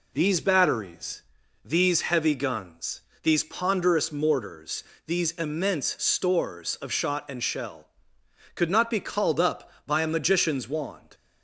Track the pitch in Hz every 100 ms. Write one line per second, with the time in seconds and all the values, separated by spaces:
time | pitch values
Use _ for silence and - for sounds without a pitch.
0 | _ 135 190 175 127 190 170 120 95 85
1 | - - _ _ _ _ 107 165 180 165
2 | - 170 151 139 135 117 90 - - -
3 | _ _ 160 156 - - 180 190 175 165
4 | - 147 151 139 101 82 78 - - -
5 | - 175 165 - 151 156 190 170 - -
6 | - - 180 180 120 87 82 - 135 -
7 | 156 143 - 127 - 139 113 80 - _
8 | _ _ _ _ - - 160 202 233 -
9 | - - 190 139 170 - - - - 151
10 | 160 160 147 185 - 139 110 151 127 78
11 | - - _ _